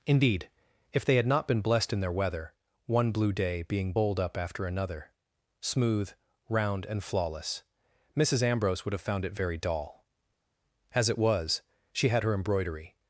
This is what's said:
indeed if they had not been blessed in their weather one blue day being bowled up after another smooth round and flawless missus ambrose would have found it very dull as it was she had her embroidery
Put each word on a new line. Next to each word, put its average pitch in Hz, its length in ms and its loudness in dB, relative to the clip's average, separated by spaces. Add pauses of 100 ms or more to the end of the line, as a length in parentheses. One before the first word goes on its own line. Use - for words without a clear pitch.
indeed 131 440 4 (440)
if 135 120 0
they 139 100 4
had 120 120 4
not 127 200 2
been 113 140 2
blessed 110 320 2
in 101 80 0
their 92 100 -2
weather 85 420 -4 (320)
one 117 280 2
blue 107 180 2
day 90 320 -2
being 95 300 -2
bowled 101 280 0
up 92 200 -4
after 90 260 -6
another 90 460 -6 (500)
smooth 110 500 0 (380)
round 104 380 0
and 101 160 -4
flawless 80 600 -4 (520)
missus 143 280 2
ambrose 107 440 2
would 98 60 -2
have 95 80 -4
found 98 220 -2
it 92 100 -4
very 90 260 -2
dull 80 440 -4 (920)
as 117 160 2
it 113 80 0
was 104 420 0 (320)
she - 160 2
had 113 140 2
her 110 100 2
embroidery 92 640 -2 (140)